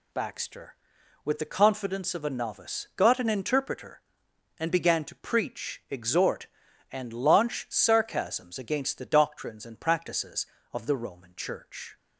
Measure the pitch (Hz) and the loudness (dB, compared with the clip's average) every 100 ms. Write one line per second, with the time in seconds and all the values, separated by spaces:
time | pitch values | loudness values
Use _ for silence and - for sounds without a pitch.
0 | _ - 107 - - 101 82 _ _ _ | _ -6 -6 -6 -10 -10 -16 _ _ _
1 | _ _ - 151 147 - 208 208 190 190 | _ _ -4 -2 -4 4 4 6 -4 -4
2 | 180 170 147 127 117 98 90 - - - | -6 -4 -4 -2 -4 -6 -10 -10 -10 4
3 | 208 254 226 208 185 262 262 131 - - | 4 6 2 0 2 0 0 -8 -8 -18
4 | _ _ _ _ _ _ 160 170 165 165 | _ _ _ _ _ _ 0 2 4 2
5 | 151 - - 233 156 - - - _ 131 | 0 -12 -2 0 0 -8 -12 -12 _ -6
6 | 113 147 185 107 - _ _ _ _ 131 | 0 4 4 2 -10 _ _ _ _ -10
7 | 123 113 139 180 233 - - - - 226 | -8 0 6 6 4 -4 -6 0 2 2
8 | 220 151 90 - - - 117 151 135 - | 2 -4 -4 -8 -10 -12 -4 -4 -4 -8
9 | 120 151 147 - 117 110 117 113 - 165 | 4 4 4 0 -12 -10 -14 -4 0 0
10 | - - - - - _ _ 120 113 135 | -2 -8 -6 -8 -10 _ _ -6 -2 -2
11 | 113 90 90 - - 104 - - - - | -2 -10 -20 -10 -8 -8 -10 -14 -14 -16
12 | _ | _